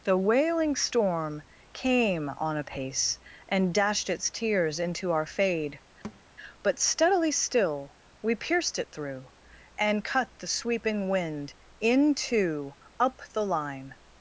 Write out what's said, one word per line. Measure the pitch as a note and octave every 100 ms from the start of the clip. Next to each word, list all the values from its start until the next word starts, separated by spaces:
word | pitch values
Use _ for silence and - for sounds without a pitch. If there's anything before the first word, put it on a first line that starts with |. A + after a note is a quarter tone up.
The | - F#3
wailing | F#3+ B3 D#4+ E4 D#4 C4+
storm | - A#3+ G3 E3 D#3 D3+ - - -
came | - B3+ B3 A3 E3+ C#3+
on | - D#3 D3+
apace, | C#3+ - C3 C3+ - - - - -
And | G3 F#3
dashed | F#3+ G3+ G#3 -
its | E3+ -
tears | - A3+ G3+ D#3+ D3+
into | F3 E3+ F#3
our | D#3 D#3
fade; | - G3 E3+ D3 - - - - - - - - -
But | G3+ -
steadily | - - E4 F#4+ D#4+
still | C#4 - B3 F3+ C#3+ C#3 - - -
we | A3
pierced | A#3 - E4+ - -
it | D#3+
through, | - C#3+ C3 C3+ - - - - -
And | G#3 G#3+
cut | - C4+ A#3+ -
the | F3+
sweeping | - A#3 A#3 A3 G#3+ F#3+
wind | F#3+ E3 D3+ C#3+ - - -
in | A3 C4 D4+
two, | C#4 - A#3 F3+ D3+ C#3 - - -
Up | B3+ - -
the | G#3+ G#3
line. | E3 D3 C3+ C3+ - - -